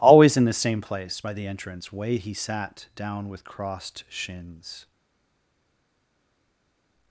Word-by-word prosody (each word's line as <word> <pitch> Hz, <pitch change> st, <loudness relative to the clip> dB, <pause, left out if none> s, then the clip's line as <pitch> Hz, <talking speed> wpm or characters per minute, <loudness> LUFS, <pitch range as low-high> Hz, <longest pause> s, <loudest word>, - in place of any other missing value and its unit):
Always 150 Hz, -2 st, +11 dB
in 125 Hz, -2 st, +6 dB
the 115 Hz, -, +1 dB
same 110 Hz, -1 st, 0 dB
place 95 Hz, -3 st, -7 dB
by 105 Hz, -1 st, -7 dB
the 100 Hz, 0 st, -8 dB
entrance 95 Hz, -2 st, -10 dB
way 110 Hz, +4 st, -3 dB
he 105 Hz, +2 st, -10 dB
sat 105 Hz, 0 st, -7 dB
down 100 Hz, -1 st, -8 dB
with 95 Hz, -1 st, -14 dB
crossed 95 Hz, -2 st, -10 dB
shins. 85 Hz, -3 st, -11 dB
100 Hz, 125 wpm, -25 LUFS, 95-110 Hz, -, Always